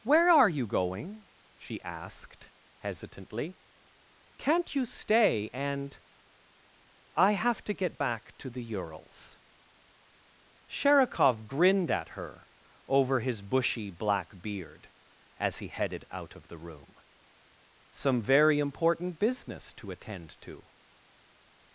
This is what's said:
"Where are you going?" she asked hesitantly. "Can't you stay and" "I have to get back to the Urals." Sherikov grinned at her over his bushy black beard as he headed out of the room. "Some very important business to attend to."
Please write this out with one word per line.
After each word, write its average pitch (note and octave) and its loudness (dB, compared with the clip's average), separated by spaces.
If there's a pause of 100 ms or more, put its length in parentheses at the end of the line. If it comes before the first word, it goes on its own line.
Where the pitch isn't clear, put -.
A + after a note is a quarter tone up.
"Where E4 6
are C4+ 8
you D3 0
going?" G#2 0 (320)
she - -8
asked - -10 (260)
hesitantly. G#2+ -6 (800)
"Can't E4+ 0
you C4 0
stay F3+ 2
and" C#3 -4 (1160)
"I G3 4
have A3+ -2
to G#3 -2
get - -4
back A#2+ -4
to C3 -8
the A#2+ -8
Urals." F#2 -8 (1300)
Sherikov E3 4
grinned E3+ 4
at E2+ -2 (100)
her - -10 (400)
over C3+ 4
his A#2 -2
bushy G#2+ -2
black F#2+ -2
beard F#2 -8 (480)
as G2+ -2
he F#2+ -8
headed F2+ -4
out F2+ -8
of E2 -18
the E2+ -12
room. D#2 -12 (960)
"Some B2+ 0
very D3 4
important E3 -2
business G#3 -4
to G2 -10
attend F2+ -10
to." - -14 (1080)